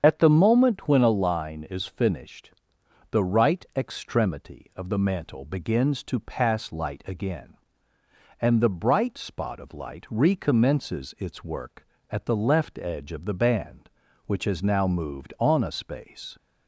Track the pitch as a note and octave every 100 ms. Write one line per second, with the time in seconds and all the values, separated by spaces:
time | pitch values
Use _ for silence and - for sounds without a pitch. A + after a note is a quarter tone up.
0 | D3+ - D#3+ D#3 G3+ A#3+ B3+ G3+ - C#3
1 | A#2+ G#2 F#2 E2+ D#2 D#2 D#2 F#2+ - _
2 | A#2 D2 B1 - _ _ _ _ _ _
3 | _ A2+ F#2 G#2 A#2+ F3+ - - - -
4 | - A#2+ G#2 D2 - B1 - - F#2 G2
5 | G2 F#2 - C2+ C#2+ F#2 E2 A2+ C#3 C#3
6 | - A#2 - - A#2+ A2 - D#2+ D#2 C#2+
7 | - F#2 G2 D#2+ B1 _ _ _ _ _
8 | _ _ _ _ A#2+ A#2 A2+ F2 G#2+ D#3+
9 | A#3+ - - - C3+ - C#2+ D2+ B1 D2
10 | - G#2+ D#3 G3 - A#2 B2 D3 - D#2+
11 | C2+ - F2+ - E2+ D2+ B1 - _ _
12 | _ A2+ - A2 A2+ D#3+ - - F2 D#2
13 | D2 D#2+ E2+ F#2 A#2+ A2 C#2+ - _ _
14 | _ _ - G2+ - F2 G2+ G2 F#2+ F2
15 | D#2 C#2 - - B2 D#3 G2+ - - -
16 | - - - - _ _